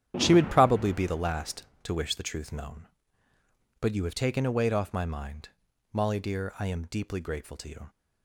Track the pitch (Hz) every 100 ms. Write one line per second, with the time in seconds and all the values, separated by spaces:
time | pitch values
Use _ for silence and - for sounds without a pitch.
0 | _ - - 170 156 - 131 117 107 92
1 | 92 80 85 80 73 - - _ - 85
2 | 78 - - 80 73 76 - 76 - _
3 | _ _ _ _ _ _ _ _ 110 104
4 | 87 - 131 131 131 117 117 107 98 95
5 | 87 73 69 73 - _ _ _ _ 107
6 | 107 104 101 95 95 - 98 87 82 107
7 | 101 95 82 76 - 76 73 73 71 _
8 | _ _